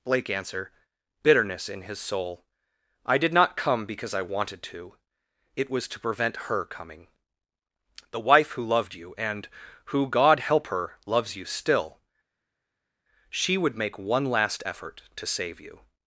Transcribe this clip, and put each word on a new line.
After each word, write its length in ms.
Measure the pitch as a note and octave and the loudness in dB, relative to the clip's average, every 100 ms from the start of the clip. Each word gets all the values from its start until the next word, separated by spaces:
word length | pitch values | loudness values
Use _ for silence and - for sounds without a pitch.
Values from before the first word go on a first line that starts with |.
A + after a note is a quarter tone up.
Blake 260 | B2+ B2+ B2 | 2 0 2
answer, 420 | G2 F#2+ F#2 F#2+ _ _ _ _ _ | -4 -4 -8 -8 _ _ _ _ _
bitterness 460 | D3+ C#3 G#2 F2+ - | 6 6 4 -4 -8
in 140 | G2+ | -10
his 160 | F#2 G2+ | -10 -8
soul: 440 | - G2 F2+ F2 _ _ _ _ _ _ | -4 -4 -4 -8 _ _ _ _ _ _
"I 120 | - C#3 | 0 2
did 160 | E3 | 4
not 240 | F3 F3 - | 4 4 2
come 280 | D3+ A#2+ | 0 0
because 280 | G#2 G#2+ A2+ | -2 -8 -4
I 80 | G2 | -4
wanted 420 | F#2 G2 G#2 F#2+ | -2 -2 -4 -6
to. 320 | - F2 F2+ _ _ _ _ _ _ | -12 -12 -14 _ _ _ _ _ _
It 140 | - C3 | -6 -2
was 180 | C3 - | -2 -4
to 100 | - | -6
prevent 480 | A#2 A2 A#2 - - | -6 -2 -2 -4 -4
her 180 | G#2+ | -4
coming 420 | F2 - E2 D#2 E2+ _ _ _ _ _ _ _ _ - _ | -4 -10 -14 -16 -20 _ _ _ _ _ _ _ _ -20 _
the 80 | A#2 | -6
wife 320 | A2 D3 D3+ | 6 6 6
who 140 | - | -4
loved 280 | A2+ A2+ G#2 | 2 0 0
you, 220 | F2+ E2+ F#2+ | -10 -14 -6
and 300 | A2 G#2 - - - - | -6 -6 -10 -18 -20 -20
who, 220 | - C#3+ C3+ | -2 0 2
God 340 | A#2+ C#3+ D3 | 6 6 6
help 260 | - D3+ - | 4 0 2
her, 300 | F#2 E2+ - | -4 -4 -10
loves 300 | - A2+ A2 | 0 0 0
you 100 | G2 | -10
still. 540 | F2 - - C3 D#2 - _ _ _ _ _ _ _ _ _ _ _ _ _ | -8 -4 0 0 0 -12 _ _ _ _ _ _ _ _ _ _ _ _ _
She 280 | - - F#3+ | -4 0 2
would 200 | E3 A2 | 2 0
make 220 | G#2+ - | -4 -4
one 260 | G2 B2 | 0 0
last 380 | C#3 A#2 G#2 - | 2 2 2 0
effort 380 | F#2+ F2 F#2 - - - | -8 -8 -12 -16 -20 -8
to 100 | - | -4
save 320 | - F2 E2 | -4 -4 -8
you." 220 | D#2+ - _ _ | -16 -20 _ _